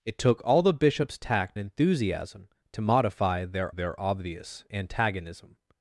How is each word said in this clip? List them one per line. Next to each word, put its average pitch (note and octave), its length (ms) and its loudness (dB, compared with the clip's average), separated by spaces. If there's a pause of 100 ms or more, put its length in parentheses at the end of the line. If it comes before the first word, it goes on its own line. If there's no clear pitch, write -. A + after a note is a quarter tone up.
It A2 120 -8
took A#2+ 260 4
all D3 200 4
the F#3+ 100 4
bishop's D3 440 2
tact G2+ 420 -2
enthusiasm G2+ 880 -2 (240)
to A2 100 -6
modify G#2 640 2
their F#2 280 -4
their F2 300 -6
obvious F#2+ 720 -6
antagonism. F#2+ 840 -4 (240)